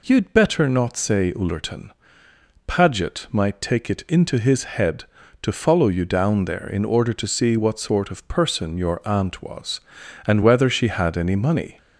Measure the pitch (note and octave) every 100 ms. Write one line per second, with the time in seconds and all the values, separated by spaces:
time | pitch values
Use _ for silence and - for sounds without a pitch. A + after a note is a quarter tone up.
0 | - B3+ F#3+ A3+ G3+ - C#3+ B2+ A#2+ -
1 | - G#2 F2+ - F2+ D#2+ - - - _
2 | _ _ - _ _ _ - - F3 G#2+
3 | E2+ - - A2 G2+ - - A#2+ - G2
4 | - D#3+ E3+ B2 A#2 C3 - - F2 D2+
5 | - _ - _ - - - F3 A#2+ F2+
6 | F2+ F2+ G2 G#2 F2 E2+ - G2 A2 A#2
7 | A#2 A2 G#2 - A#2+ A2+ G#2+ G#2+ - G#2
8 | G2 F#2 _ - D#3+ - E2 F2 F2 E2+
9 | - G2+ F#2+ - - - - - _ -
10 | - - - G#2 G#2+ B2 C3 - A2+ -
11 | E2+ E2+ F2 G2 C3+ D#3 - - _